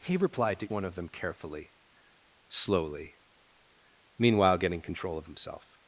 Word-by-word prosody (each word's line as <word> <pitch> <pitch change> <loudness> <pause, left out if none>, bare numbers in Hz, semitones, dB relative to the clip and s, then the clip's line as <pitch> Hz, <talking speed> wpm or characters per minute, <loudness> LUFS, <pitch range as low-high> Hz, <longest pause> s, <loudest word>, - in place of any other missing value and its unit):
He 180 +2 +1
replied 185 -11 +1
to 105 0 -5
one 105 -2 -3
of 90 -2 -6
them 90 -2 -8
carefully, - - -9 0.7
slowly, 80 -7 -1 1.0
meanwhile 105 -6 +7
getting 90 -1 0
control 80 - -6
of 80 - -12
himself. - - -7
95 Hz, 135 wpm, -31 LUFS, 85-110 Hz, 1.0 s, meanwhile